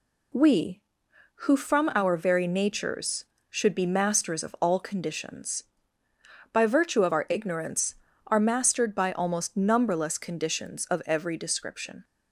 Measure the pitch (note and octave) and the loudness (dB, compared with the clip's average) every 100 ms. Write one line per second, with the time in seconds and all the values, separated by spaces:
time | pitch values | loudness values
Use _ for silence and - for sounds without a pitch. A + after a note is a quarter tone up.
0 | _ _ _ A#3+ D4+ G3+ - F#3 _ _ | _ _ _ 4 6 6 0 -8 _ _
1 | _ _ _ _ - C#4 - D4 D#4 G#3 | _ _ _ _ 2 2 4 0 2 2
2 | F#3+ E3+ F#3 F3+ F3+ F#3 G3+ - - - | 2 2 2 2 2 0 0 -2 -6 -6
3 | - - - _ _ - G#3+ F#3+ F3+ F#3 | -6 -8 -12 _ _ 0 0 2 0 2
4 | G3+ G#3 - D#3+ - - E3+ F#3 - G3+ | 2 0 -2 -6 -8 -2 2 2 -2 -4
5 | D#3 - - - - - - _ _ _ | -4 -6 -10 -12 -8 -10 -10 _ _ _
6 | _ _ - - - A3+ A3 C4+ E4+ A#3+ | _ _ -20 -20 -2 2 4 4 2 2
7 | F3+ D#3+ - F3+ G#3 E3 D#3+ - - - | 2 2 0 -4 -2 -6 -4 -4 -4 -8
8 | _ _ - G#3+ G#3+ A#3+ B3+ - A3+ G3 | _ _ 0 2 2 2 0 0 -2 0
9 | F#3 - F3 E3+ - G3+ G3 A#3 A#3 E3+ | -2 0 -2 -2 -4 0 2 4 2 0
10 | D#3 - - E3 D#3+ - F#2 F#3 - F3 | -2 -4 -8 -6 -4 -4 -8 -10 -4 -2
11 | - D#3 F3 D#3+ D#3+ - - - - - | 0 -2 0 -6 -4 -6 -6 -12 -14 -14
12 | - _ _ | -20 _ _